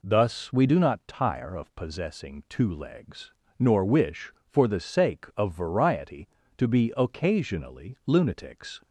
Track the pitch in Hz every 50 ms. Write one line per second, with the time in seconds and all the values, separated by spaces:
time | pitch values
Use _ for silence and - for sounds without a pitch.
0 | - 98 107 107 120 117 - - - - - 127 131 131 151 180 175 143 113 -
1 | _ - - - 135 113 73 64 64 73 92 82 - _ _ - 85 80 78 90
2 | 85 78 - - - 69 69 71 - _ - - 123 101 82 73 69 - 113 -
3 | - - - - - - _ _ _ _ _ _ 123 127 110 98 95 101 127 160
4 | - 73 82 - - - _ _ _ _ _ 143 131 110 104 87 - - - 180
5 | 180 131 87 _ - - _ - 104 98 82 78 87 82 87 107 139 175 131 80
6 | - - 78 - - _ _ _ _ _ _ - 131 117 117 123 117 113 - -
7 | 127 123 - - 156 180 214 208 143 - - 82 65 62 64 65 85 123 131 _
8 | _ - 143 175 175 117 85 - - 65 60 _ - - - - _ _